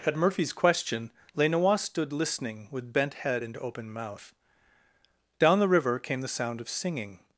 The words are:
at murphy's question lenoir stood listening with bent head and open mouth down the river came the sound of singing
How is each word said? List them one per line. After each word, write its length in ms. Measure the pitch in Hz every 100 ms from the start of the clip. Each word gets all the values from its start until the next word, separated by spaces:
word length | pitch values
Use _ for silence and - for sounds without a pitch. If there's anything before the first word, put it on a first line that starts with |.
at 120 | -
murphy's 360 | 147 180 - 143
question 600 | - 175 170 - 113 117 _ _ -
lenoir 400 | 151 165 185 208
stood 340 | - - 147
listening 560 | 143 156 - 123 110 107
with 200 | 131 123
bent 220 | 139 139
head 280 | - 143 123
and 160 | 117 113
open 340 | 127 117 113
mouth 420 | 110 113 104 - _ _ _ _ _ _ _ _ _ _ _
down 200 | 160 196
the 80 | 196
river 320 | 180 135 123
came 220 | - 131
the 60 | 131
sound 340 | - 120 117
of 80 | 117
singing 500 | - 180 151 104 92 _